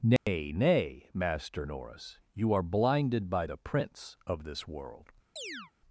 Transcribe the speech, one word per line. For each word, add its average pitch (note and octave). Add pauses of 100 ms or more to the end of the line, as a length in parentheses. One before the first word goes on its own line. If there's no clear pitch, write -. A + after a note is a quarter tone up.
Nay, F#2+
nay, F2+
Master D#2+
Norris, C2 (160)
you G#2+
are G2
blinded A2+
by F2
the E2
Prince - (100)
of E2+
this D2
world. C2+ (760)